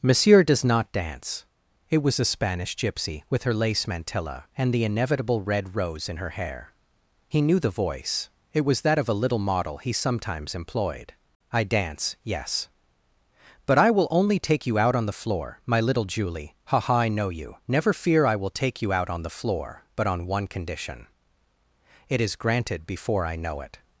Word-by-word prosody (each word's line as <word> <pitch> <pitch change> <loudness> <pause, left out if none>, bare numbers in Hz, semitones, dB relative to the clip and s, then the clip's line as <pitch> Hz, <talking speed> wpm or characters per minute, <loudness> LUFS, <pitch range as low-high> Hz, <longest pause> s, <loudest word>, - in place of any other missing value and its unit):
"Monsieur 185 - +9
does 150 -6 +3
not 115 -2 +2
dance?" 80 -9 -5 0.5
It 160 - +5
was 140 -4 +2
a 125 - +2
Spanish 90 -4 -1
gypsy 75 -2 -3
with 130 - 0
her 125 -3 +1
lace 110 -1 +1
mantilla 85 -6 -6
and 125 -2 +1
the 120 -1 +2
inevitable 120 +1 0
red 100 -1 -2
rose 85 -7 -3
in - - -7
her - - -6
hair. - - -8 0.5
He 155 - +1
knew 160 +6 +4
the 115 - +1
voice. 95 - -3 0.2
It 155 -1 +1
was 140 -4 +2
that 155 -1 +3
of 145 - +1
a 110 -3 0
little 125 0 +1
model 90 -7 -2
he 120 - -4
sometimes 95 - -2
employed. 85 -2 -5 0.4
"I 115 -1 +3
dance, 95 -8 -1
yes. - - -3 1.0
But 135 0 +5
I 225 +8 +8
will 195 -7 +4
only 190 +4 +3
take 155 -2 +1
you 115 -4 +1
out 120 +4 +4
on 120 -3 +1
the 100 -1 -5
floor, 95 - -5
my 115 -1 +3
little 120 0 +1
Julie, 85 -6 -5
ha - - +3
ha 120 -1 +2
I 115 - +2
know 105 -2 -1
you, 80 -4 -11
never 155 - +3
fear 160 -5 +4
I 110 - +4
will 95 -2 -3
take 130 +5 -3
you 110 -4 -1
out 90 -1 0
on 85 -1 -5
the 85 - -8
floor, - - -5
but 110 - 0
on 90 -2 -2
one 100 +2 -2
condition." 85 -9 -8 1.0
"It 130 -2 +1
is 110 -4 0
granted 115 -8 -1
before 95 +1 -2
I 80 0 -4
know 80 -3 -6
it." - - -15
110 Hz, 195 wpm, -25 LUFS, 90-130 Hz, 1.0 s, Monsieur